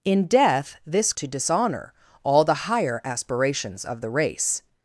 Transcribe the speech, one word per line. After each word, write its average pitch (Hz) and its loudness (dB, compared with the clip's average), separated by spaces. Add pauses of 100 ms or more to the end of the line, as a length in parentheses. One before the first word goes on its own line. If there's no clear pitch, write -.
In 196 2
death 170 2
this 185 0
to - -8
dishonor 160 -2 (280)
all 143 6
the 156 0
higher 165 -2
aspirations 123 -4
of 117 -8
the 113 -8
race. - -2 (240)